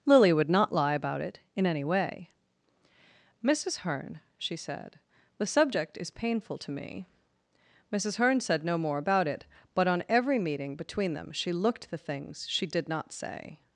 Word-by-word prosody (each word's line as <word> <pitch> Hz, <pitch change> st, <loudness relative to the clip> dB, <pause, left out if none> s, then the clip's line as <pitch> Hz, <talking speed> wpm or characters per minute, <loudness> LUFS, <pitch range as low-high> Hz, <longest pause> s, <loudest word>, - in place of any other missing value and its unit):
Lily 260 Hz, -, +10 dB
would 155 Hz, 0 st, +3 dB
not 195 Hz, +5 st, +5 dB
lie 145 Hz, -3 st, +3 dB
about 140 Hz, -1 st, -2 dB
it -, -, -7 dB
in 190 Hz, -2 st, +3 dB
any 155 Hz, -5 st, 0 dB
way. 180 Hz, +1 st, -1 dB, 1.1 s
"Missus 300 Hz, +7 st, +1 dB
Hearn," -, -, -5 dB, 0.2 s
she -, -, -3 dB
said, -, -, -10 dB, 0.4 s
"the 210 Hz, -, -1 dB
subject 210 Hz, -, +2 dB
is 175 Hz, -, -7 dB
painful 230 Hz, +5 st, -3 dB
to -, -, -10 dB
me." 140 Hz, +6 st, -9 dB, 0.8 s
Missus 205 Hz, -1 st, -1 dB
Hearn 250 Hz, +4 st, +5 dB
said 165 Hz, -9 st, 0 dB
no 170 Hz, 0 st, 0 dB
more 150 Hz, -3 st, -1 dB
about 185 Hz, +4 st, +3 dB
it, 140 Hz, -, -4 dB, 0.3 s
but 185 Hz, 0 st, +4 dB
on 180 Hz, -1 st, +2 dB
every 250 Hz, +3 st, +4 dB
meeting 140 Hz, -6 st, -3 dB
between 170 Hz, +3 st, -3 dB
them 150 Hz, -, -9 dB
she 175 Hz, +3 st, -2 dB
looked 220 Hz, +7 st, -1 dB
the 170 Hz, -, -6 dB
things 145 Hz, -2 st, -8 dB
she 190 Hz, -, +1 dB
did 170 Hz, -3 st, -3 dB
not 160 Hz, -1 st, -4 dB
say. -, -, -10 dB
180 Hz, 175 wpm, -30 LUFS, 155-215 Hz, 1.1 s, Lily